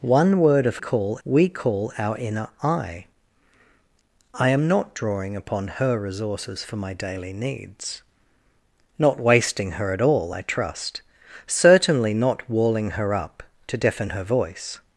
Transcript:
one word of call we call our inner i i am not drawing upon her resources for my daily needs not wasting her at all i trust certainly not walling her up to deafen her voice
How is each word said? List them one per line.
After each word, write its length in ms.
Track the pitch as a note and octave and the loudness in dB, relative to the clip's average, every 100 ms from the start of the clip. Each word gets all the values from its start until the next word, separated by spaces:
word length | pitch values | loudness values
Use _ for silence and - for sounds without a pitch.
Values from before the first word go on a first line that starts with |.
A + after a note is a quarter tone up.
one 380 | B2+ C3 F3+ F#3+ | 4 4 6 6
word 260 | D#3+ C#3 | 6 4
of 120 | B2 - | 2 -2
call 440 | - A#2 G2+ A2 | -4 -2 -2 -4
we 240 | - C3+ F3+ | 0 2 2
call 440 | - C3 G2 A2 - | 0 -2 -2 -4 -4
our 220 | G#2+ G#2+ | -4 -4
inner 300 | A#2 G#2+ A2 _ | -4 -6 -6 _
i 460 | C#3+ E3+ F#2+ F2 - _ _ _ _ _ _ _ _ _ _ _ _ | -2 -2 -4 -10 -18 _ _ _ _ _ _ _ _ _ _ _ _
i 140 | - C3 | 0 2
am 180 | C3+ D#3 | 2 2
not 280 | G3 - | 2 0
drawing 420 | - A2 G2 F#2+ G2+ | -6 -4 -2 -4 -8
upon 320 | - G#2 G2 | -6 -4 -4
her 280 | - C3 A#2 | -2 0 0
resources 680 | G2+ F#2+ G#2+ G2 - F#2+ | -4 -6 -4 -6 -8 -12
for 100 | - | -8
my 180 | A2 F#2+ | -6 -6
daily 400 | F#2+ G2 F#2+ F#2 | -6 -8 -8 -8
needs 720 | G2 B2+ B2 F#2+ G2 - - _ _ _ _ _ _ _ _ _ - | -6 -6 -6 -14 -12 -12 -12 _ _ _ _ _ _ _ _ _ 2
not 220 | D3+ B2+ | 2 4
wasting 520 | A#2 A#2+ - - G2 | 4 4 4 -4 -6
her 200 | F2 G2 | -4 -4
at 80 | F#2+ | 0
all 320 | B2+ C3 E2+ | 2 2 -2
i 100 | F2 | -8
trust 640 | - - G2 - - - _ _ - - - | -6 -6 -6 -8 -12 -12 _ _ -20 -20 -8
certainly 680 | - F3 F#3 - C#3+ A2 | 4 8 8 6 2 2
not 340 | G#2+ B2+ A#2 - | 2 2 0 -2
walling 420 | A2 A2+ A2 G#2 | 2 2 2 -2
her 200 | A2 G2+ | -4 -2
up 300 | G2+ D#2+ - - _ - | -2 -4 -14 -20 _ -8
to 100 | A#2+ | 0
deafen 340 | A2+ - G2+ | 0 0 -6
her 120 | G#2 | -6
voice 580 | F#2 B2 E2 - - - _ | -2 -2 -2 -8 -14 -14 _